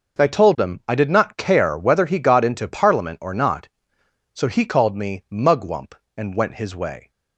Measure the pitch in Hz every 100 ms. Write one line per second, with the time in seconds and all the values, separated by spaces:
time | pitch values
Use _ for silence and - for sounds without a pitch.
0 | _ - 143 - 208 151 92 92 - 123
1 | 143 196 - - - 180 87 76 98 165
2 | 165 180 139 123 117 120 104 - 208 143
3 | 85 80 90 98 135 76 - _ _ _
4 | _ _ _ - 135 233 233 147 113 101
5 | 101 95 _ 104 143 151 92 82 - -
6 | _ - 104 95 110 - 107 90 85 64
7 | _ _ _